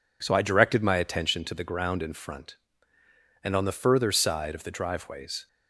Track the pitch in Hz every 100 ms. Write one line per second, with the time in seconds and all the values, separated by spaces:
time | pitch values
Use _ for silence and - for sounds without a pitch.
0 | _ _ - 95 98 98 110 117 104 92
1 | 87 92 82 87 82 85 87 87 90 92
2 | 80 78 - 71 71 - _ _ _ _
3 | _ _ _ _ 101 98 98 - 127 131
4 | 117 - 101 80 76 80 - - 90 87
5 | - 71 67 - - _